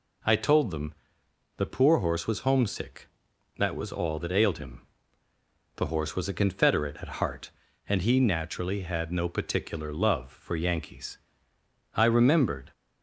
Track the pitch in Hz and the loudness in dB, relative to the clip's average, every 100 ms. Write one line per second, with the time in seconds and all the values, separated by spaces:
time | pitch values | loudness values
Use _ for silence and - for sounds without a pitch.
0 | _ _ - 110 - 156 120 78 76 - | _ _ 0 2 4 4 2 -4 -6 -8
1 | _ _ _ _ _ - 98 - 135 156 | _ _ _ _ _ -6 -4 2 4 4
2 | 87 82 - 107 135 135 117 - - - | 2 0 -2 -2 2 2 2 -2 -10 -12
3 | - _ _ _ _ - 101 76 104 - | -20 _ _ _ _ -4 -2 -2 -6 -2
4 | 85 78 82 95 107 78 65 60 _ _ | -2 -2 0 2 2 0 -10 -12 _ _
5 | _ _ _ _ _ _ _ - 82 80 | _ _ _ _ _ _ _ -4 -2 0
6 | 80 - 87 90 101 - 151 95 73 78 | -2 -4 -4 0 0 4 2 2 -2 -6
7 | 76 - 76 - - _ _ _ - 101 | -10 -2 -4 -4 -16 _ _ _ -2 0
8 | 95 131 123 82 80 - 90 101 87 85 | 2 2 2 0 -4 -4 -4 -4 -4 -4
9 | 82 87 85 - - 92 - 80 78 78 | -2 -2 -2 -4 -2 -4 -4 -6 -6 0
10 | 107 78 64 - - 85 87 85 76 60 | 0 0 -4 -20 -6 -2 0 -2 -6 -14
11 | - - _ _ _ _ _ _ _ - | -16 -16 _ _ _ _ _ _ _ 0
12 | 117 117 120 165 107 69 69 _ _ _ | 4 6 6 4 2 -2 -10 _ _ _